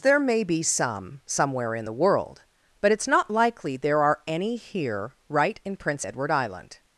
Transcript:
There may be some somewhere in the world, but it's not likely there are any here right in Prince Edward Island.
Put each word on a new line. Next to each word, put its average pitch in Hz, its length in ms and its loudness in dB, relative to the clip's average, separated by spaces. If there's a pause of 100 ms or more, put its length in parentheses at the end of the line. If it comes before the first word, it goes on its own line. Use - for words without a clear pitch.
There 285 180 4
may 233 240 2
be 165 200 -2
some 123 640 -2
somewhere 127 480 -2
in 113 100 -6
the 110 80 -8
world, 135 540 0 (360)
but 208 120 4
it's 220 140 -2
not 294 260 2
likely 220 460 0
there 147 260 2
are 147 240 4
any 190 300 -4
here 123 580 -6 (120)
right 151 380 0
in 196 120 -8
Prince 147 280 -4
Edward 131 300 -4
Island. 104 480 -4 (180)